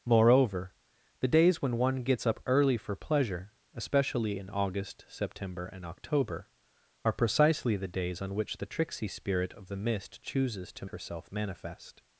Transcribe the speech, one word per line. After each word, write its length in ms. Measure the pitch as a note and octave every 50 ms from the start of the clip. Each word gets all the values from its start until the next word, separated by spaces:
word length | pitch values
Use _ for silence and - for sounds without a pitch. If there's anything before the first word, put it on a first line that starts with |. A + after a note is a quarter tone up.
| _
Moreover, 680 | A#2 A#2 A2+ A2+ A#2 B2 C3+ C3 G#2 G2+ F2+ F#2 F2+ _ _ _ _ _ _ _ _ _ _
the 80 | -
days 340 | B2 C#3 D#3+ E3+ F3+ E3+ -
when 160 | - B2+ B2+
one 260 | A#2 B2 B2+ C3 C3 A#2+
gets 220 | B2+ C3 - -
up 140 | A#2+ A2 - -
early 280 | B2+ B2+ C#3+ C#3+ C#3 B2+
for 180 | A2+ - - G2+
pleasure, 560 | - - - D3+ D3 C3+ G#2 F#2+ F2 F#2+ G2+ _ _ _ _ _
especially 640 | - - - - C#3 C3+ - - B2 A2+ G#2+ G2+ G2+
in 100 | F#2+ G2
August, 560 | G2+ G2+ G2+ F#2+ F#2 G2 G2 - - - -
September, 600 | _ - - G#2 F#2+ - - G#2 F#2 F2+ F2+ F2+
and 180 | - - F#2+ F2
October, 640 | E2+ E2 - - - D3+ D3 B2+ G#2 E2 E2+ - _ _ _ _ _ _ _ _ _ _ _ _
are 80 | A#2 -
precisely 640 | - A#2+ G#2+ - - D3 D#3 D#3 - - B2 G#2+
the 120 | F#2+ F#2+
days 340 | F#2 F2+ F#2 F2+ F2+ F2+ -
on 120 | G2 F#2+ G2
which 240 | G#2 G#2 - -
the 80 | - -
tricksy 420 | - - - D#3+ - - - A2
spirit 460 | G2 - - - G2 F#2+ F2+ F2+ F2+ -
of 140 | A2+ G2
the 100 | F#2 G2
mist 440 | G2 G2+ A#2 A2+ G2 - - - -
chooses 500 | - - - C3+ C3+ B2+ G#2+ G2 F#2 - -
to 120 | - G2
herself 460 | F#2+ - F2 - - E2+ E2 - -
manifest. 680 | G2+ G#2+ G#2+ G2+ F2+ - - E2+ E2 - - - - - _ _ _